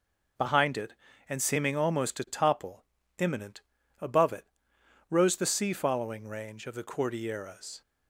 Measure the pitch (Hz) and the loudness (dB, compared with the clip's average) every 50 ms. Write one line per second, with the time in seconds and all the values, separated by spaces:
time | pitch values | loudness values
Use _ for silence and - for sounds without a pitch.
0 | _ _ _ _ _ _ _ _ 127 131 147 143 143 147 127 110 104 - - _ | _ _ _ _ _ _ _ _ -2 4 4 4 4 4 0 -4 -6 -8 -12 _
1 | _ - - _ _ - 139 135 - - 139 147 143 143 139 147 151 165 165 147 | _ -20 -20 _ _ -8 -6 -4 -2 0 0 2 0 0 0 2 0 2 2 0
2 | 131 120 - - 127 - - - 156 151 147 - - 90 92 - _ _ _ _ | 0 -2 -4 -6 -8 -8 0 4 4 4 4 4 -2 -16 -16 -18 _ _ _ _
3 | _ _ _ - 180 180 147 110 101 101 101 - _ _ _ _ _ _ _ _ | _ _ _ -2 -2 0 0 -4 -6 -12 -16 -20 _ _ _ _ _ _ _ _
4 | 156 117 120 156 165 151 - 98 _ _ _ _ _ _ _ _ _ _ _ _ | -10 2 4 4 4 4 2 -8 _ _ _ _ _ _ _ _ _ _ _ _
5 | _ _ 165 165 180 185 180 - 180 - - - 202 202 185 - - 139 131 123 | _ _ 4 4 4 4 4 0 -2 -2 0 -2 -2 -2 -2 0 0 0 0 0
6 | 117 113 110 107 110 107 107 107 110 110 110 107 - 127 113 120 117 - - - | -2 -4 -8 -10 -10 -10 -8 -8 -8 -10 -12 -12 -12 -10 -10 -10 -10 -8 -2 -2
7 | 135 123 117 113 113 113 107 104 98 95 92 - - - - - _ _ _ _ | -2 0 -2 -4 -4 -4 -4 -6 -8 -10 -14 -16 -16 -16 -16 -16 _ _ _ _
8 | _ | _